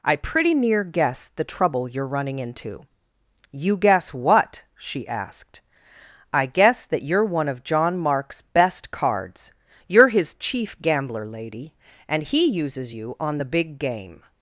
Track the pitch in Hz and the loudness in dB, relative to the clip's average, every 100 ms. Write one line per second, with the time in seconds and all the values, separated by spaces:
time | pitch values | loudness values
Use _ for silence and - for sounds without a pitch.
0 | 147 147 - 320 330 311 240 214 185 170 | 0 0 0 0 2 2 2 2 0 0
1 | 139 123 - - 151 - 180 127 123 127 | 0 0 -6 -6 -8 0 0 0 -4 -6
2 | 135 139 139 135 120 - 110 73 - _ | -4 -4 -4 -6 -8 -8 -10 -12 -16 _
3 | _ _ _ _ _ 139 175 202 202 185 | _ _ _ _ _ -4 -2 4 4 4
4 | - 135 131 208 - - _ _ - 139 | 2 -2 4 4 4 -10 _ _ -8 -8
5 | 120 113 95 - - - _ _ _ - | -6 -8 -6 -12 -14 -18 _ _ _ -20
6 | - - _ 147 131 180 208 254 - - | -20 -20 _ -2 0 6 6 6 -2 -4
7 | 139 185 214 165 147 123 - 156 165 180 | 0 0 2 0 -2 -4 0 2 2 0
8 | 156 139 139 - _ 170 185 - - - | 0 0 -2 -8 _ 4 4 2 -6 -2
9 | 139 101 92 - - _ _ _ _ 190 | 0 0 -6 -12 -16 _ _ _ _ 6
10 | 262 214 156 - - 247 226 - 160 147 | 6 4 -2 -4 -4 -2 -6 -4 0 0
11 | 135 113 107 110 113 110 156 _ - - | -2 -6 -8 -10 -10 -10 -12 _ -20 -20
12 | - 156 151 285 339 185 147 135 123 113 | -6 -4 0 2 2 0 -4 -6 -8 -10
13 | 110 - 156 147 131 170 160 143 139 113 | -10 -6 -6 -4 -2 -2 -2 -4 -6 -6
14 | 92 82 _ _ | -12 -20 _ _